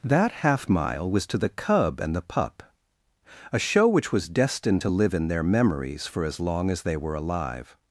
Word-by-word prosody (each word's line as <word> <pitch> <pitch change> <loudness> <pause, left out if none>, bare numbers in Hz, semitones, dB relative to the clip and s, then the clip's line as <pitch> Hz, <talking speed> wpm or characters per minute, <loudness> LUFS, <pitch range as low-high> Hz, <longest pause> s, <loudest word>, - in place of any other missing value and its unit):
That 155 - +4
half 145 -4 +1
mile 90 -1 0
was 100 +1 0
to - - -2
the - - 0
cub - - +1
and 80 +2 -3
the 90 - -4
pup - - -4 0.9
a - - +2
show 210 +2 +5
which 185 -10 +2
was 95 -7 -1
destined 110 -2 +1
to 100 - -2
live 100 +2 +2
in 80 -3 -1
their 85 -1 -1
memories 80 - +1
for 85 - -4
as 75 - -5
long 85 +2 -1
as 90 -2 -3
they 80 -2 -2
were 75 +1 -5
alive. 75 -6 -6
90 Hz, 205 wpm, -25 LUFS, 80-110 Hz, 0.9 s, show